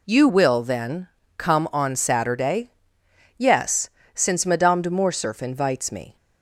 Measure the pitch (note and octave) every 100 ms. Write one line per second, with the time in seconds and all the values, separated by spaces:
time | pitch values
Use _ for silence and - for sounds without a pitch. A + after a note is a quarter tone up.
0 | - A#3+ D4 F#3 D#3 A#2+ A#2+ A#2+ A#2 E3+
1 | F#3 _ _ - F3 D#3 D#3+ D3 C#3 C3
2 | - B2 A#2 B2 C3+ G3 A#3+ _ _ _
3 | _ _ _ _ B3+ D#3 - - - _
4 | _ - - F3 F3+ E3+ F3 F3+ F3 F3+
5 | F#3+ - A2 A2 B2+ C3 C#3 C3 - G2
6 | - _ _ _